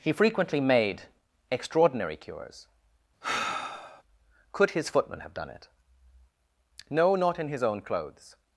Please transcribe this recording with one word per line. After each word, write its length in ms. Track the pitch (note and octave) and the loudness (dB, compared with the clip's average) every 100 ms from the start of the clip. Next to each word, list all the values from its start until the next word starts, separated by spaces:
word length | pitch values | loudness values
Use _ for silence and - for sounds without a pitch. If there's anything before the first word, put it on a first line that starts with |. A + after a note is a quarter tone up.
He 100 | D#3+ | 0
frequently 520 | D3+ G#3+ G#3 F3 D3 | 2 2 2 -2 0
made 420 | C3 B2 G#2+ F#2 - _ _ _ _ | 4 4 4 -4 -12 _ _ _ _
extraordinary 640 | B2+ - D#3+ E3+ B2+ F2 | -6 -2 4 4 2 -6
cures. 520 | D#2 - D#2+ A#1+ - - _ _ _ _ _ - - - - - - - - _ _ _ _ _ | -6 -12 -14 -14 -18 -20 _ _ _ _ _ -6 -4 -4 -6 -8 -12 -18 -20 _ _ _ _ _
Could 200 | - - | 2 2
his 180 | E3 D3 | 2 2
footman 320 | C#3+ - E2 | 0 0 -10
have 140 | D#2+ | -12
done 160 | E2+ D2 | -10 -12
it? 180 | - - _ _ _ - - _ _ _ _ _ - - | -14 -20 _ _ _ -20 -20 _ _ _ _ _ -20 -4
No 240 | D3+ F3 | 2 4
not 240 | F#3+ F3+ F3 | 4 2 0
in 120 | D3+ | -6
his 120 | C#3+ | 0
own 200 | A#2+ G#2 | 0 -2
clothes. 560 | - F#2+ D2+ - - - _ | -4 -4 -4 -14 -20 -20 _